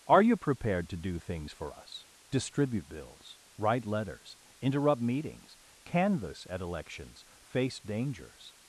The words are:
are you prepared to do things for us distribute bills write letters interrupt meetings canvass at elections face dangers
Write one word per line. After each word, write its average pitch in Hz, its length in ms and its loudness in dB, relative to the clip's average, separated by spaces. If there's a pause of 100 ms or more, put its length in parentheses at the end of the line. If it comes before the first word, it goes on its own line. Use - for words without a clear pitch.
are 165 140 10
you 226 140 6
prepared 107 540 0
to 95 80 -6
do 87 220 -2
things 80 340 -6
for 73 200 -8
us - 340 -18 (240)
distribute 127 580 0
bills - 500 -14 (180)
write 107 280 2
letters 104 500 -6 (260)
interrupt 143 400 2
meetings 120 560 -4 (260)
canvass 175 680 0
at 90 120 -6
elections 80 640 -8 (160)
face 127 380 -2
dangers 107 760 -8 (120)